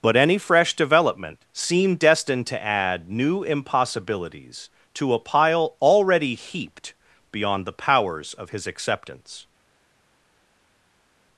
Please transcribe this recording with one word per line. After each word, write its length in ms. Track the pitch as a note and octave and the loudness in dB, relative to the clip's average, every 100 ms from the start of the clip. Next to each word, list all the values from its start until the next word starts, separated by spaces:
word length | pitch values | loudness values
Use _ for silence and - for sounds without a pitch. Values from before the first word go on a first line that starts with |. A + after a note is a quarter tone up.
But 140 | A#2 | 4
any 240 | A#2 D3 G3 | 4 4 2
fresh 360 | - E3+ E3+ | 4 2 2
development 680 | - D3 D#3 D3 F#2 D#2+ D2 _ | -2 2 4 2 -4 -12 -16 _
seemed 460 | - - F3 F#3+ F3+ | -10 -2 0 0 4
destined 480 | D#3 D#3+ - B2+ A#2 | 4 4 0 -4 -4
to 160 | C3 | -8
add 460 | G#2 G#2 F#2+ F2+ E2 | -4 -2 -2 -4 -6
new 340 | A2 C#3 F#3+ | -4 -2 -2
impossibilities 1300 | - D3 C3+ C3+ B2+ A#2+ F2+ G2+ E2 D2+ B1 A#1+ - _ _ | -4 -6 -2 0 0 -4 -6 -6 -6 -12 -20 -20 -20 _ _
to 180 | - C#3 | -6 -2
a 60 | A#2 | -2
pile 580 | - D3 D#3+ E3 D#3+ _ | 0 2 2 2 -2 _
already 540 | C#3 G3+ F#3+ F3 C#3+ | 4 4 4 0 0
heaped 640 | A2+ - F3+ - - - _ _ _ _ | -8 -10 -12 -12 -16 -20 _ _ _ _
beyond 360 | G#2+ G#2 G2 F#2 | -4 -2 -2 -6
the 60 | |
powers 600 | - - C3+ G2 D#2 D2 | -8 0 2 0 -6 -12
of 180 | - F#2+ | -16 -12
his 160 | G#2+ | -10
acceptance. 800 | - - - G#2 - C2 - - - _ _ _ _ _ _ _ _ _ _ _ _ _ _ _ _ _ _ | -10 -8 -6 -6 -8 -20 -20 -20 -20 _ _ _ _ _ _ _ _ _ _ _ _ _ _ _ _ _ _